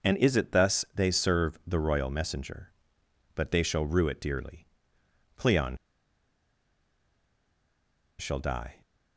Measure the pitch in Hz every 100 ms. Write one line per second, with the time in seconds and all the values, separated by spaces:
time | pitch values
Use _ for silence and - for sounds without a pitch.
0 | 101 98 151 127 92 92 95 - - 101
1 | 92 90 - 87 80 - - 87 78 73
2 | 67 73 80 69 69 - - _ _ _
3 | _ _ _ - 76 85 82 78 76 87
4 | 78 67 73 69 65 76 _ _ _ _
5 | _ _ _ - 131 92 64 65 _ _
6 | _ _ _ _ _ _ _ _ _ _
7 | _ _ _ _ _ _ _ _ _ _
8 | _ - - 69 69 62 57 - _ _
9 | _